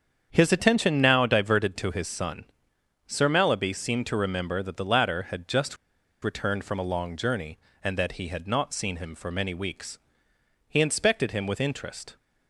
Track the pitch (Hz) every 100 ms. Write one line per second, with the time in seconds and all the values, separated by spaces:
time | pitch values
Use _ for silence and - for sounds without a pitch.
0 | _ _ _ - 165 180 220 233 185 147
1 | 131 131 120 110 104 107 101 - 95 90
2 | 80 - 87 - - _ _ _ _ _
3 | _ - 143 160 190 104 95 95 - 120
4 | 120 107 98 92 87 90 95 85 95 120
5 | 110 85 - 90 87 127 143 - _ _
6 | _ _ 107 - 104 101 - 98 90 87
7 | 87 82 120 117 78 82 _ _ 101 95
8 | 90 - 87 87 87 127 - - 104 87
9 | 85 80 87 90 98 87 95 - - -
10 | _ _ _ _ _ _ _ 147 156 -
11 | 214 220 123 107 98 101 139 139 85 -
12 | - - _ _